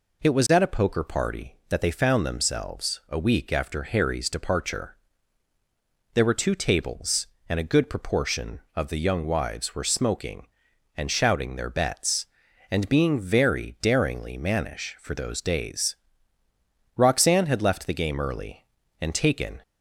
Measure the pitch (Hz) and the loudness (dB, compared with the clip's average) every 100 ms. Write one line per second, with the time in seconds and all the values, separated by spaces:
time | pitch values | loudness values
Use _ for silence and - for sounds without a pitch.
0 | _ _ 156 131 123 170 185 - 98 - | _ _ 2 4 4 4 4 2 0 0
1 | 78 71 58 57 - _ _ 85 87 - | -2 -2 -2 -4 -12 _ _ 0 0 2
2 | 131 127 69 62 - 58 50 50 - - | 2 4 2 -2 -2 -2 -8 -6 -6 -6
3 | _ 80 95 101 - 71 67 76 71 110 | _ -2 2 2 2 -2 -2 -6 -2 0
4 | 71 62 - 82 - 90 - - - _ | 0 0 -4 -6 -2 -2 -2 -8 -12 _
5 | _ _ _ _ _ _ _ _ _ _ | _ _ _ _ _ _ _ _ _ _
6 | _ 117 113 113 - 196 - 87 62 60 | _ 2 2 2 0 0 2 2 0 -8
7 | - - - _ - 82 80 147 139 98 | -4 -4 -4 _ -4 -4 4 4 4 -6
8 | - 90 69 - 57 - _ - 73 78 | -2 -2 0 -4 -6 -12 _ -6 -4 0
9 | 87 92 78 80 62 57 - - - - | 0 0 0 0 0 -4 -8 -6 -2 0
10 | 123 95 60 50 - _ _ _ _ - | 0 0 -6 -12 -18 _ _ _ _ -6
11 | 73 - 123 82 64 64 60 71 71 - | -4 2 2 2 -2 -6 -4 -2 -2 -2
12 | - - - _ _ _ _ 98 101 143 | -4 -4 -6 _ _ _ _ -2 2 2
13 | 165 143 92 113 135 67 58 - 107 127 | 4 0 2 4 4 0 -6 -2 2 2
14 | 76 62 58 64 82 107 67 - - - | 0 -4 -10 -6 -2 -2 -4 -8 -12 -14
15 | - - 62 - - 80 55 - - - | -10 -8 -6 -6 -2 -2 -4 -4 -6 -6
16 | _ _ _ _ _ _ _ _ _ - | _ _ _ _ _ _ _ _ _ 4
17 | 123 131 170 180 170 120 101 92 - 80 | 4 6 4 4 2 2 2 0 -4 -2
18 | 80 69 69 55 52 - _ _ _ _ | -2 -2 -4 -6 -10 -16 _ _ _ _
19 | 80 - 151 143 52 - _ _ | -4 0 0 0 -6 -8 _ _